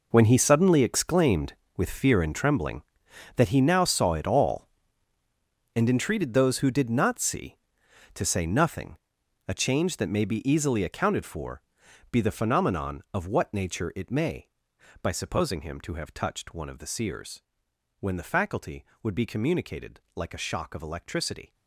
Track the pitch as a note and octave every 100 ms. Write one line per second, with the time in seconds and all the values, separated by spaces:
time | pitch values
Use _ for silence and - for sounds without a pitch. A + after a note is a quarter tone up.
0 | _ A#2 A2 B2+ - D3 F#3+ D#3+ A2 -
1 | - F3+ D#3 E2+ C#2 - _ - F2 -
2 | C3+ G#2+ D#2+ C#3+ C#3+ C#3 C#2+ - _ _
3 | _ - - - A2+ C3+ C3+ F#3 F3+ -
4 | G2+ D#2+ F#2 B2+ E2+ G1+ _ _ _ _
5 | _ _ _ _ _ _ _ A#2 A#2 B2+
6 | - A3 D3+ A#2+ C3 A#2+ C3+ C3+ A#2+ A#2
7 | G#3 B3 - - - _ _ _ _ -
8 | - - G2 G2+ E2 A2 D#3+ - - E2
9 | _ _ _ _ - F#2 - C3+ F3+ -
10 | F2+ G#2 G#2+ A2 C3+ D#3 C#3+ A#2 F2 -
11 | G3 D#3+ - E2 B1 B1 _ _ _ -
12 | _ A#2+ G#2 - A2+ D3 F3 E2+ C#2 C#2+
13 | - G#2 F2 C3+ - G#2 F#2+ - E2+ -
14 | F2+ C3 D#3+ C2+ _ _ _ _ - -
15 | G#2 F2 - - E3+ E2+ D#2 C#2+ - D#2+
16 | D#2 - G2 - - E2+ C#2+ C2 - -
17 | G#2+ A1 - - _ _ _ _ _ _
18 | G2 F2+ - E3+ G#3 A2 - C#2+ _ _
19 | A2+ F#2+ A2+ A2 B2 F3 - C#2 A1+ -
20 | _ - E2+ E2+ - F2 D#2+ D#2+ D#2 E2
21 | - E3+ - - - _